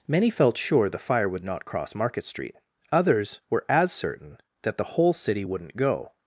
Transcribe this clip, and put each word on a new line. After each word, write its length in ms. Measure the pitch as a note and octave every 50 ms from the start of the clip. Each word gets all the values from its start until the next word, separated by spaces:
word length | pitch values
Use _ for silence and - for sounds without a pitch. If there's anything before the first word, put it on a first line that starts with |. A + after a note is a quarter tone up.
| _
Many 220 | - C#3+ F3+ A3+ A#3+
felt 280 | - - D3+ B2 -
sure 320 | - - - D#3+ C3+ G#2 F#2
the 80 | D#2+
fire 320 | - - - B2+ A#2 G#2 G2
would 140 | F#2 F2+ F2
not 220 | F#2+ F#2 D#2 -
cross 300 | - - F#2 C#2+ - -
Market 300 | G#2 A2 A#2+ - G2+ -
Street, 300 | - - - C2 A#1 - _ _ _ _ _ _ _
others 500 | D3 E3 F3+ F#3 B2+ G#2+ G#2 - - - _ _
were 160 | - A2 -
as 240 | - C3 D#3 F3+ F3+
certain 460 | - - - D#2+ - - D2 D2+ D2 _ _ _ _ _
that 160 | - A2 G#2
the 60 | - G#2
whole 300 | - - - E3+ F3 E3+
city 300 | - - - G2+ G2+
wouldn't 340 | G2 F2+ F#2+ F2+ E2+ D2+ _
go. 360 | - C3+ C#3 G#2+ C2+ B1+ - _ _ _